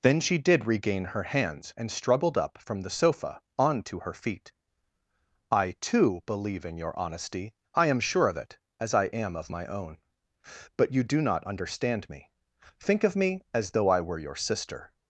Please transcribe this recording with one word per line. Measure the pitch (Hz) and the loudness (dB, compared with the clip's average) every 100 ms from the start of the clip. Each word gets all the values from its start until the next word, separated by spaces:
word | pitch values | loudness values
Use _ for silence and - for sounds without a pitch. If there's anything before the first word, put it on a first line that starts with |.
Then | 127 156 | 6 4
she | - 175 | 2 2
did | 156 165 | 4 4
regain | 110 107 104 98 | 4 0 2 -2
her | 92 107 | -2 -6
hands, | - 139 95 73 - - | -2 0 -2 -4 -14 -10
and | 113 | -8
struggled | - - 131 170 | -4 2 4 4
up | 139 71 - | 0 -2 -8
from | - 101 | -8 -6
the | 90 | -6
sofa | - 165 147 69 - _ - | 2 2 2 -8 -10 _ 0
on | 143 135 | 2 0
to | - - | -6 -10
her | 87 | -10
feet. | - 120 95 - _ _ _ _ _ _ _ _ _ _ | -6 -6 -6 -14 _ _ _ _ _ _ _ _ _ _
"I, | 107 92 - | 2 2 -4
too, | - 240 147 87 | 0 4 4 2
believe | - 104 104 92 | -4 -4 -2 -4
in | 85 | -6
your | 85 82 - | -6 -6 -4
honesty. | 87 85 - 95 104 _ _ | -6 -6 -8 -8 -8 _ _
I | - | 0
am | 165 127 | 2 2
sure | - 185 123 | 0 2 2
of | |
it, | 78 - - _ _ | 0 -10 -18 _ _
as | 110 | 0
I | 113 98 | 2 2
am | 113 104 | -2 -4
of | 82 80 | -6 -8
my | 87 | -10
own. | 87 101 82 80 _ _ _ _ - - - - | -8 -8 -10 -14 _ _ _ _ -20 -20 -14 0
But | 123 | 2
you | 131 | 2
do | 127 151 | 2 2
not | 139 82 92 | 2 0 -2
understand | 95 87 - 123 113 - | -6 -8 -4 -2 -2 -6
me. | 71 _ _ _ _ - _ | -16 _ _ _ _ -20 _
Think | - 208 | 0 2
of | 208 196 | 2 2
me | 190 185 _ | 0 -2 _
as | 117 104 | -2 0
though | 110 98 | 2 4
I | 90 | 4
were | 85 82 | 2 -6
your | 73 69 | -8 -8
sister." | - 107 - - - _ | -4 -4 -4 -12 -14 _